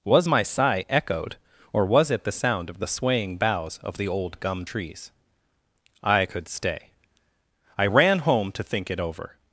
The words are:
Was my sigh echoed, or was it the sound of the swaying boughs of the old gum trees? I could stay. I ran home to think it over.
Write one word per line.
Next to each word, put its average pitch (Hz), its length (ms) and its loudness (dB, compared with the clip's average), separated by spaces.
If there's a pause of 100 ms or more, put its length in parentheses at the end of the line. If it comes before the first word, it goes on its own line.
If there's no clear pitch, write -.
Was 156 240 4
my 143 180 2
sigh 117 460 0
echoed, 98 460 -2 (380)
or 104 120 2
was 139 240 4
it 117 140 -2
the 104 80 -4
sound 98 380 -2
of 90 100 -14
the 92 80 -6
swaying 113 500 -2
boughs 92 460 -2
of 92 140 -8
the 101 100 -4
old 92 320 -4
gum 92 260 -4
trees? - 480 -10 (920)
I 101 240 4
could - 220 -8
stay. - 420 -6 (880)
I 101 80 4
ran 160 360 6
home 117 340 2
to 104 100 -6
think 98 260 -4
it 90 100 -4
over. 85 360 -6 (160)